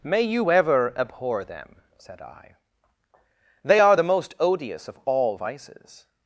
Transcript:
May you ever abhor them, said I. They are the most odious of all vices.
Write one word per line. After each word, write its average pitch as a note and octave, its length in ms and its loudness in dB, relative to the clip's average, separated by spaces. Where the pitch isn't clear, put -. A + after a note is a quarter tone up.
May F#3+ 180 -2
you A3+ 300 -2
ever D3 460 2
abhor B2 460 -6
them, F2 340 -16
said - 240 -20
I. C#2+ 340 -20
They G#3 180 4
are G3+ 160 6
the E3+ 80 2
most F3 360 -2
odious D#3 480 -2
of - 180 -16
all B2+ 340 -2
vices. - 720 -14